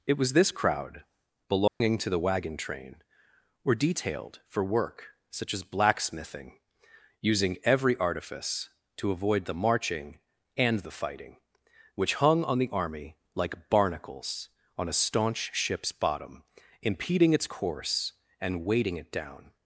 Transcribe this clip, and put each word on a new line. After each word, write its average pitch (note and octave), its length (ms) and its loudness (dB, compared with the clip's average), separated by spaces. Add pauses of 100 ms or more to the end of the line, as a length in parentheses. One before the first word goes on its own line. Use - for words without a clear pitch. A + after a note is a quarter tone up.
It C#3+ 100 2
was B2+ 160 0
this E3+ 180 4
crowd C#2+ 520 -2 (440)
belonging G#2+ 520 2
to A2 100 -2
the F2+ 100 2
wagon F2 380 0
train C2 380 -8 (680)
were B2 120 4
detailed G#2 720 -2
for - 160 -2
work G2 460 -2 (200)
such - 240 -8
as F#2+ 100 -6
blacksmithing, D#2+ 960 0 (640)
using G2 420 2
every C3 340 4
artifice D#2+ 720 -4 (280)
to G2+ 140 0
avoid G2 340 0
the - 80 -6
marching E2+ 680 -2 (380)
and A#2 220 2
the D#2 120 -10
fighting, C#2 460 -8 (580)
which F#2+ 200 0
hung D#3+ 280 4
on C3+ 140 0
the B2+ 140 2
army D#2 460 -4 (180)
like F2+ 340 -4
barnacles F2 800 0 (280)
on F2+ 120 -4
a E2 40 -4
staunch - 600 0
ship's - 380 -2
bottom, C#2+ 520 -2 (380)
impeding E3 520 4
its D3+ 140 2
course - 680 -4 (260)
and F#2 260 -4
weighting G2+ 320 2
it D2+ 140 -12
down. C#2+ 400 -10 (140)